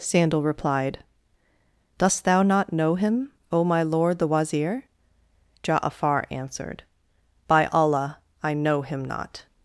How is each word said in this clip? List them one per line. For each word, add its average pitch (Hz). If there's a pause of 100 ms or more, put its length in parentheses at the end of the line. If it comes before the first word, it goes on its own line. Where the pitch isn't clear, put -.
Sandal 160
replied, 143 (960)
"Dost -
thou 185
not 196
know 160
him, 220 (200)
O 170
my 170
lord 165
the 170
Wazir?"; 156 (760)
Ja'afar 147
answered, - (640)
"By 156
Allah, 147 (240)
I 151
know 147
him 135
not! - (200)